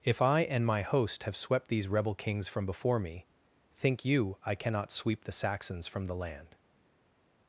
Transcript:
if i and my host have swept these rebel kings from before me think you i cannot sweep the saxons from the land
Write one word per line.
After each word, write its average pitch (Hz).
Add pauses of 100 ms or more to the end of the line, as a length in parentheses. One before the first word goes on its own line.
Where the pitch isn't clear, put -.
if -
i 139
and 123
my 107
host 120
have 104
swept -
these 107
rebel 104
kings 104
from 101
before 120
me 87 (460)
think 131
you 127
i 107
cannot 104
sweep -
the -
saxons 98
from 98
the 90
land 82 (920)